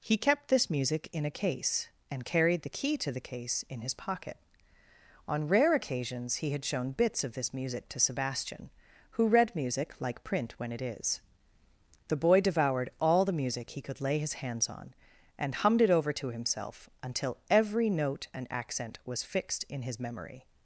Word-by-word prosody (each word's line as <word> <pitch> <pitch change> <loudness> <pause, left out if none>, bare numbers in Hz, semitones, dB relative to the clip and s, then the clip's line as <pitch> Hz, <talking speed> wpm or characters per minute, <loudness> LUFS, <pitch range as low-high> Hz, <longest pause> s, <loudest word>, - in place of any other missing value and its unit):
He 220 0 +3
kept 285 +5 +3
this 260 -2 +5
music 155 0 0
in 155 -3 -2
a 150 - -4
case, - - 0 0.2
and 130 -3 -7
carried 170 +1 +3
the - - -9
key 295 +2 0
to 145 - -2
the 130 0 -6
case 120 -1 -3
in 130 -4 -8
his 125 +3 -2
pocket. 190 -1 -7 0.9
On 150 0 -1
rare 270 - +6
occasions 125 - -2
he 155 - -3
had 140 -1 -4
shown 130 -2 -1
bits 225 - +1
of 130 -4 -5
this 130 +1 -3
music 130 -2 -5
to - - -9
Sebastian, 135 +1 +1 0.4
who 230 0 +3
read 235 -1 +6
music 135 0 -2
like 125 -2 -5
print 115 -1 -3
when 120 0 -6
it 115 - -7
is. 120 -5 -2 0.9
The 155 - +1
boy 170 +5 +7
devoured 140 -10 +2
all 170 +4 +5
the 190 -5 0
music 125 -3 -3
he 140 - -8
could 135 0 -9
lay 140 +2 +1
his 150 -1 -3
hands 115 -3 0
on, - - -14 0.4
and 140 -2 -3
hummed 210 - +4
it 220 -5 +7
over 160 -4 +4
to 135 -2 -4
himself 115 0 -4
until 125 0 -3
every 220 +1 +4
note 150 -6 -1
and 130 -1 -7
accent 120 -1 -5
was 125 -2 -3
fixed 190 - -3
in 140 -3 -7
his 125 -1 -6
memory. 125 +2 -9
140 Hz, 190 wpm, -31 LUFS, 125-175 Hz, 0.9 s, boy